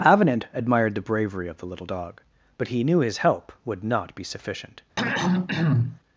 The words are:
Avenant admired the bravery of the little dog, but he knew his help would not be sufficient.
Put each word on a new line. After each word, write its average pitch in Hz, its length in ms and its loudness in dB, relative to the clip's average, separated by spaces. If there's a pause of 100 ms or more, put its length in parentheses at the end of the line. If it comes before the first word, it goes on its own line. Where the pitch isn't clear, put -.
Avenant 165 480 6
admired 117 440 0
the 104 60 -4
bravery 98 460 -4
of 82 100 -12
the 90 100 -14
little 90 180 -12
dog, 90 380 -10 (360)
but 117 120 -4
he 120 160 -2
knew 170 160 4
his 113 160 -2
help 117 340 0 (140)
would 98 180 -6
not 107 320 -2
be 95 100 -12
sufficient. - 580 -12 (1300)